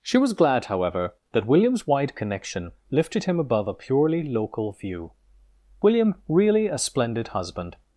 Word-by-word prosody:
She 250 - +2
was 260 -2 +3
glad, 145 - +3
however, 90 -2 -2 0.2
that - - +1
William's 200 - +4
wide 140 -3 +1
connection 95 -4 -6 0.2
lifted 160 +8 0
him 180 -2 0
above 110 -9 0
a - - -3
purely 155 +5 +1
local 110 -4 -4
view; 90 -5 -10 0.7
William 215 -1 +4
really 210 +6 +4
a - - -4
splendid 115 -3 -1
husband. 90 -3 -7
130 Hz, 150 wpm, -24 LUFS, -, 0.7 s, William's